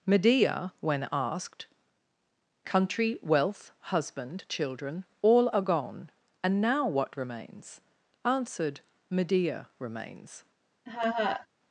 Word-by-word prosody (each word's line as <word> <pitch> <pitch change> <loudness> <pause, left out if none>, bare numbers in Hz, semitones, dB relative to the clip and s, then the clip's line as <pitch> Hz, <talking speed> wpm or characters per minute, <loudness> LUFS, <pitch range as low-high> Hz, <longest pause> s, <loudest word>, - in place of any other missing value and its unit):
Medea, 200 -1 +4
when 140 -3 -1
asked: 145 +6 -4 1.0
"Country, 200 +4 +1
wealth, 155 +5 +1
husband, 155 -1 -4
children, 140 +4 -4 0.2
all 240 +3 +7
are 205 - +4
gone; 175 -3 -2 0.3
and 195 +2 +2
now 255 +5 +3
what 135 - -1
remains?" 125 -3 -10 0.4
answered: 240 - -1 0.3
"Medea 185 -2 0
remains." 115 -3 -11
185 Hz, 85 wpm, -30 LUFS, 140-205 Hz, 1.0 s, all